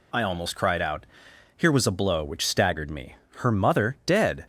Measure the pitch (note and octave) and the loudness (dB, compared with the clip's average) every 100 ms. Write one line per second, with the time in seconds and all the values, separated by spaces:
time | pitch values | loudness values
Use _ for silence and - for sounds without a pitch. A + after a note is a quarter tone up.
0 | _ A#2+ G#2 F2+ E2+ - G2 F2 E2 D2+ | _ -2 -2 -4 -6 -2 0 0 -2 -4
1 | - - - - _ _ E3+ C#3 A2 F#2 | -10 -20 -20 -20 _ _ 2 4 2 0
2 | G2 E2 D2 D#2+ - - F#2+ D2+ D2 D2 | 0 0 -2 -4 -2 2 2 2 -6 -8
3 | B1+ - _ - B2 G#2 A2 F3 B2 - | -12 -20 _ -4 0 2 2 2 0 -2
4 | - G3 C3+ C#2+ | 0 2 2 -2